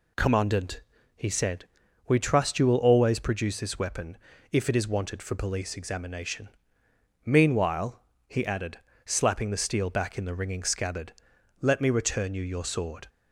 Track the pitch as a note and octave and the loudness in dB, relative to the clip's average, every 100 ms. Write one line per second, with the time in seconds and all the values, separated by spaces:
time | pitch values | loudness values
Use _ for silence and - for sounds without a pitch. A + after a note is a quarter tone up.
0 | _ - C3 A2+ G#2+ G#2 F#2 - _ _ | _ 0 4 4 4 0 -2 -12 _ _
1 | _ _ G#2 - G#2 F2 - _ _ _ | _ _ -4 -2 -2 -4 -12 _ _ _
2 | - B2 - D3 C#3 - C3 B2 B2 A#2+ | 0 0 4 2 2 2 4 6 6 8
3 | A#2 A2+ - G#2+ G#2+ - G#2 - F#2 - | 6 2 -2 -2 -2 -4 -8 -4 -6 -6
4 | E2 F#2+ - - _ C#3 - A#2+ G#2+ G#2 | -12 -14 -20 -20 _ -2 2 0 0 -2
5 | F#2+ - - F#2+ G2 F#2+ F2+ - F2+ F#2 | -2 -10 -8 -6 -4 -4 -6 -10 -8 -8
6 | F2+ F2+ F2 - G#2 _ _ _ _ _ | -6 -8 -8 -10 -12 _ _ _ _ _
7 | _ _ - D3 D#3 A#2+ F2 E2 G#2+ - | _ _ 4 6 6 4 2 0 -4 -8
8 | _ _ _ C#3+ G#2+ F#2+ F2 - _ _ | _ _ _ -4 -2 -4 -6 -12 _ _
9 | - - B2 G2 G#2+ G2 - A2 F#2 G2+ | -6 0 0 0 -4 -2 -2 -2 -2 -2
10 | F2 - F#2 F2 F#2+ F2+ - - F#2 F2 | -4 -6 -6 -4 -4 -4 -4 -2 -4 -6
11 | D#2+ - _ _ _ _ C3 C3+ C3+ A#2+ | -12 -18 _ _ _ _ 2 4 4 2
12 | - - F#2+ F#2+ F#2 F2+ E2+ - E2+ D#2 | 0 -2 -4 -4 -4 -4 -4 -4 -4 -8
13 | - _ _ | -18 _ _